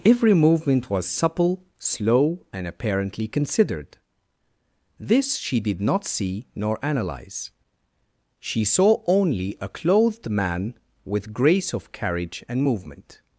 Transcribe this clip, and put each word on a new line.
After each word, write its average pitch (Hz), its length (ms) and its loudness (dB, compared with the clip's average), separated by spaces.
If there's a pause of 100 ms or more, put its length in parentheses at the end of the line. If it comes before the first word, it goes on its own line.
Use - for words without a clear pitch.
Every 233 300 6
movement 156 560 4
was 92 180 0
supple, 175 540 0 (160)
slow, 131 640 0 (120)
and 92 140 -6
apparently 98 640 -2
considered. 139 720 -2 (1000)
This 220 380 0
she - 220 -2
did 104 200 -2
not 131 260 0
see 95 500 -4
nor 107 280 -4
analyze. 101 680 -6 (880)
She - 260 -4
saw 196 400 2
only 156 560 0
a 101 80 -8
clothed 214 580 0
man 98 460 -2 (320)
with 104 280 -4
grace 151 380 2
of 104 200 -6
carriage 87 580 -4
and 123 140 -2
movement. 98 580 -4 (180)